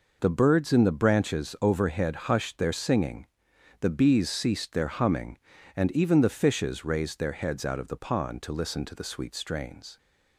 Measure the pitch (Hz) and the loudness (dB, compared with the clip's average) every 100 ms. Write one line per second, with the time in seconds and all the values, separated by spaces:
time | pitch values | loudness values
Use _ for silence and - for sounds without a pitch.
0 | _ _ 95 82 135 160 143 127 104 76 | _ _ 0 4 4 4 4 6 6 4
1 | 110 107 101 80 73 - 104 92 95 82 | 4 4 2 -4 -6 0 0 2 0 0
2 | 85 78 - 117 - - 85 - - 123 | -2 -2 -2 -2 -2 -4 -2 -2 0 0
3 | 73 57 - _ _ _ _ _ 95 76 | 0 -6 -16 _ _ _ _ _ -2 4
4 | 139 127 87 - 123 101 - 85 78 - | 4 4 0 -2 -2 -2 -2 -4 -4 0
5 | 117 69 58 58 _ - - - 92 151 | 0 0 -4 -16 _ -20 -12 -2 0 0
6 | 170 160 117 - 156 - 69 65 76 80 | 4 4 4 2 0 0 -6 -6 -4 -2
7 | 78 - 78 71 85 73 69 65 65 76 | -2 -4 -6 -4 -6 -4 -4 -6 -8 -10
8 | - 113 65 60 - 76 82 76 71 - | -6 -4 -4 -8 -8 -6 -6 -6 -8 -10
9 | - - 62 - - 78 64 - - - | -12 -10 -10 -10 -8 -8 -8 -14 -20 -20
10 | _ _ _ | _ _ _